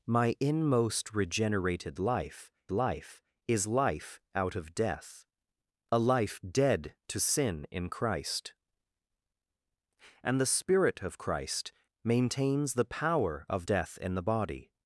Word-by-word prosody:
My 115 Hz, 0 st, +3 dB
inmost 135 Hz, -7 st, +2 dB
regenerated 95 Hz, -2 st, 0 dB
life -, -, -2 dB, 0.2 s
life -, -, -2 dB, 0.3 s
is 110 Hz, -4 st, +3 dB
life 120 Hz, -, 0 dB, 0.2 s
out 95 Hz, -2 st, 0 dB
of 80 Hz, -2 st, -8 dB
death, 110 Hz, +5 st, -4 dB, 0.6 s
a 115 Hz, -, +5 dB
life 115 Hz, -3 st, +2 dB
dead 120 Hz, -, +2 dB
to -, -, -4 dB
sin 75 Hz, -3 st, +2 dB
in 90 Hz, -1 st, -5 dB
Christ. -, -, -2 dB, 1.7 s
And 130 Hz, +2 st, +1 dB
the 130 Hz, -, +3 dB
Spirit 190 Hz, +8 st, +4 dB
of -, -, -7 dB
Christ -, -, -3 dB, 0.3 s
maintains 135 Hz, +4 st, +2 dB
the 120 Hz, -1 st, +3 dB
power 160 Hz, 0 st, 0 dB
of 95 Hz, -3 st, -3 dB
death -, -, 0 dB
in 95 Hz, -1 st, -4 dB
the 95 Hz, 0 st, -3 dB
body. 105 Hz, -, -2 dB
115 Hz, 120 wpm, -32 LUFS, 95-130 Hz, 1.7 s, a